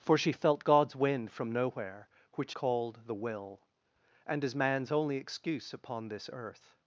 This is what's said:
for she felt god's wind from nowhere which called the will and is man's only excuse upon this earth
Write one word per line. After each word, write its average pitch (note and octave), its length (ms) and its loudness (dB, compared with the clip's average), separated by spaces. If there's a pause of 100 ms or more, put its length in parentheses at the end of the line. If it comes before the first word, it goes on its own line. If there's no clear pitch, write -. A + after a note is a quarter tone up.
for D#3+ 160 6
she D#3 140 2
felt D3 340 2
god's D3 320 6
wind C3+ 360 2
from A#2 200 -6
nowhere A2+ 560 -4 (260)
which - 220 -6
called A#2+ 560 -2
the A#2 80 -4
will G2+ 460 -6 (640)
and D3 180 -2
is B2 100 -2
man's C3+ 380 2
only D3+ 240 2
excuse C3+ 580 -6
upon A#2 340 -8
this G#2 240 -10
earth A#2+ 400 -12 (140)